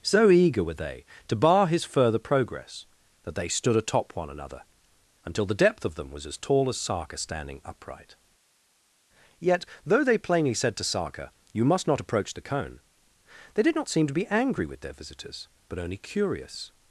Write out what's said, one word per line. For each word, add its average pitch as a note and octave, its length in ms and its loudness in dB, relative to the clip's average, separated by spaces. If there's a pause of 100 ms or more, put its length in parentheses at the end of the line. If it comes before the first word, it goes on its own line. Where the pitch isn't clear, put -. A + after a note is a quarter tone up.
So G#3+ 300 6
eager F3 320 6
were E2 100 -4
they C#2 320 -8 (220)
to - 80 0
bar F3 320 6
his E3 180 0
further A#2 320 4
progress - 720 -2 (360)
that E2 120 -10
they F2 120 -4
stood - 280 0
atop A2 400 0
one D#2 160 -8
another, C#2 300 -14 (640)
until F#2 200 -2
the F#2+ 80 -2
depth F#3+ 320 2
of D#2 80 -2
them C#2+ 160 -10
was C#2+ 160 -14
as C#2+ 140 -12
tall C3+ 300 0
as A#2+ 120 -6
Sarka - 360 -6
standing C#2+ 460 -10
upright. - 520 -16 (1200)
Yet, F3 240 2 (220)
though A3 180 4
they B3 140 4
plainly D#3+ 380 2
said A#2+ 220 -2
to - 60 -6
Sarka: D2+ 480 -6 (220)
"You A2 120 2
must E3+ 220 2
not D3+ 120 2
approach G2+ 340 -2
the - 80 -12
cone," D#2 380 -6 (760)
they - 80 0
did D#4 140 2
not D#4 140 -4
seem D#3+ 180 2
to C#3 60 -6
be F3 140 0
angry A3+ 380 0
with C#2 160 -12
their C2+ 160 -12
visitors, - 500 -16 (220)
but F2 80 -8
only F2 200 -6
curious. - 760 -6 (180)